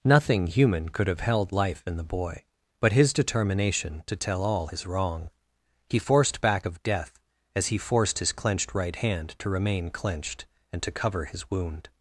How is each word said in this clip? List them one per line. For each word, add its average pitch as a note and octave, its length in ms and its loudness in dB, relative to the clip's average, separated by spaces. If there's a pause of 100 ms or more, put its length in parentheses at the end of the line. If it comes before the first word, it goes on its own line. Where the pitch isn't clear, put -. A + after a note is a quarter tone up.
"Nothing C3 440 4
human E2+ 420 4
could - 160 0
have F2+ 140 0
held G#2+ 320 0
life G2 340 0
in F2 120 -4
the E2 60 -6
boy E2+ 400 -6 (360)
but A2 140 4
his C#3 200 6
determination G2 960 0
to - 80 -4
tell F#2+ 260 -4
all G2 240 0
his - 200 -10
wrong. F2 440 -2 (600)
He A#2 100 2
forced C#3 400 4
back G#2 260 2
of E2+ 200 -6
death, F#2 360 -4 (360)
as G2 120 0
he G#2+ 120 -2
forced A#2 400 0
his - 120 -2
clenched - 440 -2
right F2+ 200 -2
hand F2 340 -2 (100)
to - 100 -4
remain F#2+ 400 0
clenched, - 560 -6 (260)
and F2 120 -6
to - 80 -4
cover F#2+ 340 -2
his - 240 -12
wound. E2+ 400 -4 (120)